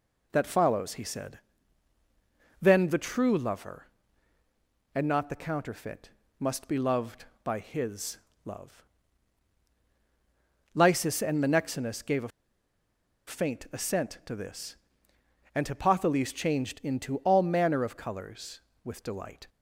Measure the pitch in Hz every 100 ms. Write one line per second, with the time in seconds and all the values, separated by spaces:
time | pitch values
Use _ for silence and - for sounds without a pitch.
0 | _ _ _ 147 139 185 165 107 95 -
1 | 104 - 98 - _ _ _ _ _ _
2 | _ _ _ _ _ _ 180 190 180 143
3 | - - 254 190 120 98 98 92 - _
4 | _ _ _ _ _ _ _ _ _ 139
5 | 151 147 143 - 165 151 135 110 107 104
6 | - _ _ _ 135 131 - 143 131 127
7 | 117 - - _ - 110 - 156 117 101
8 | - - _ _ - 98 92 - _ _
9 | _ _ _ _ _ _ _ _ _ _
10 | _ _ _ _ _ _ _ 151 175 170
11 | 160 - 160 151 139 160 160 - 120 107
12 | - 139 117 _ _ _ _ _ _ _
13 | _ _ - - 165 120 - 131 - 185
14 | 320 - - 107 95 - - - _ _
15 | _ _ _ _ _ 139 143 135 190 185
16 | 170 143 131 - 170 147 127 - 156 131
17 | - 135 185 190 175 175 170 143 120 -
18 | 123 95 101 107 - - _ _ 127 -
19 | - 98 - - - _